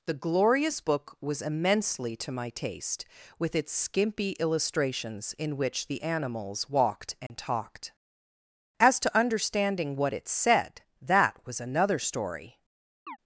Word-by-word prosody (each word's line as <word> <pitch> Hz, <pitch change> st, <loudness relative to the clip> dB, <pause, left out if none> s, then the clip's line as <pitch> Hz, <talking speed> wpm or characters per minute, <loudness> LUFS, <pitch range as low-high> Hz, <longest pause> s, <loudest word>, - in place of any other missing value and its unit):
The 165 Hz, -, -1 dB
glorious 220 Hz, -, +2 dB
book 145 Hz, -1 st, -2 dB
was 145 Hz, 0 st, -4 dB
immensely 155 Hz, -, 0 dB
to 140 Hz, -, -6 dB
my 120 Hz, -2 st, -6 dB
taste, -, -, -4 dB, 0.3 s
with 165 Hz, -1 st, -3 dB
its 155 Hz, -3 st, -2 dB
skimpy 205 Hz, 0 st, 0 dB
illustrations 135 Hz, -, -1 dB
in 150 Hz, -1 st, -5 dB
which 135 Hz, -3 st, -2 dB
the 140 Hz, -1 st, -6 dB
animals 125 Hz, -9 st, -4 dB
walked 125 Hz, -7 st, +1 dB
and 125 Hz, -2 st, -13 dB
talked. -, -, -6 dB, 0.8 s
As 250 Hz, +2 st, +8 dB
to -, -, +1 dB
understanding 200 Hz, -, +1 dB
what 140 Hz, 0 st, 0 dB
it -, -, -8 dB
said, -, -, +3 dB, 0.2 s
that -, -, +4 dB
was 125 Hz, -1 st, -5 dB
another 165 Hz, +9 st, +1 dB
story! -, -, -5 dB
150 Hz, 130 wpm, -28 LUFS, 130-195 Hz, 0.8 s, As